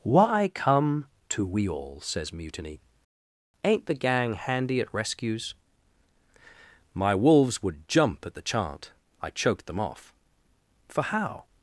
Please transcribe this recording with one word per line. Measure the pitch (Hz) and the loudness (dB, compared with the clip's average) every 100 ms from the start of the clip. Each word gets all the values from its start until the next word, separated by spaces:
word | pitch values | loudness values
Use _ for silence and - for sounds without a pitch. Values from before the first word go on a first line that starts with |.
"Why | 107 151 220 214 196 | 6 6 6 4 0
come | - - 139 147 147 139 _ _ | 0 2 4 2 -2 -6 _ _
to | - | -6
we | 95 101 101 | -2 -2 -2
all?" | 73 69 71 | -4 -8 -12
says | - - 76 | -8 -6 -8
Mutiny, | 82 80 - 78 76 _ _ _ _ _ _ _ _ | -10 -12 -12 -12 -14 _ _ _ _ _ _ _ _
"ain't | 185 220 | 0 0
the | - | -2
gang | 139 127 127 120 | -2 0 2 0
handy | 101 - 127 131 127 | -4 -4 -2 0 -2
at | - | -2
rescues?" | 101 110 - 117 113 - - _ _ _ _ _ _ _ _ - - - _ _ | -4 -6 -6 -6 -6 -8 -14 _ _ _ _ _ _ _ _ -20 -20 -20 _ _
"My | 90 98 | -2 0
wolves | 95 135 151 131 110 | 4 6 8 6 0
would | 98 76 - | -4 -6 0
jump | 160 139 90 | 2 2 -2
at | 85 | -12
the | - | -10
chant; | - 117 82 71 - _ _ _ | -4 -2 -2 -8 -18 _ _ _
I | 78 | -10
choked | - 127 95 - | -2 0 0 -6
them | 87 | -6
off." | 101 - - _ _ _ _ _ _ _ _ | -6 -8 -20 _ _ _ _ _ _ _ _
"For | - | -6
how?" | - 214 196 - - _ | -2 -4 -4 -10 -18 _